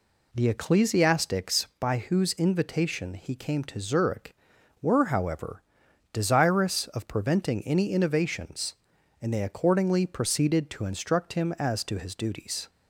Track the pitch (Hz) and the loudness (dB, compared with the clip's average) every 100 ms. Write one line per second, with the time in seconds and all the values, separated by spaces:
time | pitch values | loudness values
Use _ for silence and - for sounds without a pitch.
0 | _ _ _ 117 120 113 - 175 226 190 | _ _ _ 0 0 0 2 4 4 4
1 | 160 165 - 95 - - - _ 123 123 | 4 4 0 -2 -2 -4 -4 _ -2 -2
2 | - 180 185 - 170 175 - 156 165 - | 0 0 0 2 2 2 -2 0 -2 -2
3 | 92 95 - 127 - 151 139 104 98 151 | -8 -8 -8 -8 -4 -4 -4 -8 -2 0
4 | 160 - - _ _ _ _ _ 143 254 | 0 -2 -12 _ _ _ _ _ 2 2
5 | 240 113 90 78 - - _ _ _ _ | 4 2 0 -4 -8 -12 _ _ _ _
6 | _ 117 101 127 165 190 190 - - - | _ -4 2 4 6 4 0 -2 -4 -8
7 | - 110 104 185 165 110 - 160 208 185 | -4 -2 2 0 0 -2 0 0 2 2
8 | 175 151 170 - 90 - - - _ _ | 2 2 0 -4 -10 -8 -8 -10 _ _
9 | _ _ 117 110 98 - 170 185 185 185 | _ _ -4 -2 -2 0 2 4 2 2
10 | 180 - 120 - 147 160 147 - 98 - | 0 -2 -2 2 2 2 -2 -6 -6 -6
11 | - 170 - 170 165 - 139 110 - 98 | 0 -2 0 -4 -2 -2 -2 -2 -4 -6
12 | 95 - 110 101 - - - _ | -8 -6 -6 -6 -8 -10 -10 _